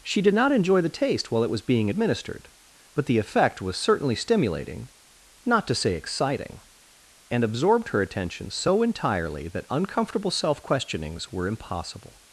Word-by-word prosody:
She 210 - 0
did 205 0 +6
not 255 +6 +5
enjoy 190 -7 +5
the 165 - 0
taste 265 - -1
while 115 -1 +3
it 115 - -1
was 115 - -3
being 110 -3 +2
administered, 100 - -2 0.4
but - - -1
the 130 -5 +2
effect 110 -1 +2
was 95 -1 -5
certainly 145 - +2
stimulating, 215 - -1 0.6
not - - +3
to - - +1
say - - +1
exciting, - - -3 0.7
and 120 0 +1
absorbed 125 - +2
her 100 - +1
attention 95 -1 -5
so 180 - +2
entirely 85 - -1
that - - -8
uncomfortable 205 0 -1
self 155 -4 0
questionings 85 - -3
were 90 -1 -4
impossible. 110 +3 -8
125 Hz, 160 wpm, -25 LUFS, -, 0.7 s, did